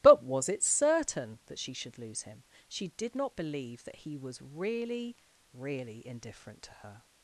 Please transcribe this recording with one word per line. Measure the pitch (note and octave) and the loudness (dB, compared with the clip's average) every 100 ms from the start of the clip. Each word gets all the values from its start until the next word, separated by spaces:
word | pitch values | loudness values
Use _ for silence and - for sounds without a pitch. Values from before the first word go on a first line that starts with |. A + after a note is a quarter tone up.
But | C#4 D4 | 12 10
was | B3 C4 C4 | 8 0 0
it | - | 0
certain | - - D4 D#4+ C#4+ - A2+ A2 | 2 4 4 4 0 -4 -8 -12
that | - C#3+ | -14 -12
she | - | -10
should | B2+ B2+ A#2+ | -10 -12 -12
lose | A2+ G#2+ | -10 -10
him? | - G#2+ - - _ | -12 -18 -20 -20 _
She | - F#3 | -8 -8
did | - A#3 | -6 -6
not | B3+ C4+ - | -4 -6 -4
believe | D#3+ D3 B2 A#2+ | -6 -6 -8 -10
that | - - | -14 -14
he | D#3 D3 | -10 -10
was | C3 B2 | -10 -12
really | C3 D3 G3 A#3 A#3 A#3+ A#3+ - _ _ _ | -16 -6 -4 -4 -4 -6 -6 -12 _ _ _
really | B2+ C3+ C#3 A#2+ A2 B2 | -12 -8 -6 -8 -12 -12
indifferent | A#2+ A2+ - - G#2+ | -12 -12 -16 -18 -18
to | - | -20
her. | - G#2 G#2 _ _ | -20 -20 -20 _ _